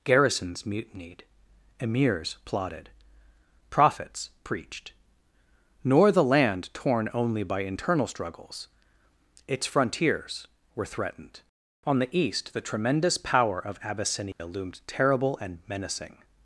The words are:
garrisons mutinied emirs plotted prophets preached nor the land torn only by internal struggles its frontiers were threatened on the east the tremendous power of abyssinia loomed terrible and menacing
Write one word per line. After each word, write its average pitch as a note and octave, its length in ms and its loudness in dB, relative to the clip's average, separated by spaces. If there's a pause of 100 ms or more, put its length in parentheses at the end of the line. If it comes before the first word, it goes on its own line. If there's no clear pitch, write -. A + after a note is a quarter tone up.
garrisons B2+ 600 2
mutinied F#2+ 600 -10 (540)
emirs A2+ 640 0
plotted F2+ 460 -6 (800)
prophets - 600 2 (120)
preached - 500 -8 (920)
nor D#3 280 6
the F3 120 6
land B2 500 2
torn A#2 400 0
only A#2 300 0
by F#2+ 180 -2
internal G#2 460 0
struggles - 600 -12 (800)
its - 200 -4
frontiers B2 800 0 (260)
were G#2 140 -6
threatened - 540 -10 (440)
on C#3 140 0
the B2+ 120 -2
east D#3 420 -2
the A2+ 80 -4
tremendous C3 580 0
power A2 400 2
of G2+ 240 -8
abyssinia G2+ 640 -6
loomed F#2 400 -8
terrible C3+ 500 0
and F2+ 300 -10
menacing - 500 -8 (280)